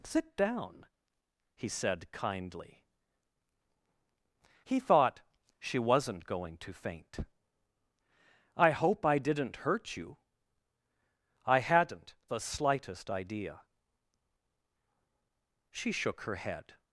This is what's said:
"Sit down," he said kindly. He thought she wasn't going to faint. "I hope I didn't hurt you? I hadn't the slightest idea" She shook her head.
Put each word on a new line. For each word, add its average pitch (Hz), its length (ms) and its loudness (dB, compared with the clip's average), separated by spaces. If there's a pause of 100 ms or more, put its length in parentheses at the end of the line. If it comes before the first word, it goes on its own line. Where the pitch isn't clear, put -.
"Sit - 320 -2
down," 196 500 -4 (680)
he - 120 -6
said 95 440 -4
kindly. 92 760 -8 (1800)
He 262 140 0
thought 151 440 6 (360)
she - 200 -4
wasn't 117 460 2
going 87 340 -6
to - 140 -12
faint. - 480 -10 (1400)
"I 165 140 6
hope 165 340 2
I 147 140 4
didn't 139 380 -2
hurt - 400 -4
you? 95 220 -12 (1300)
I 131 160 6
hadn't 170 540 2 (120)
the 117 120 -4
slightest 139 720 -2
idea" 95 520 -6 (2000)
She - 220 -6
shook - 300 -4
her 104 140 -4
head. 85 380 -10 (180)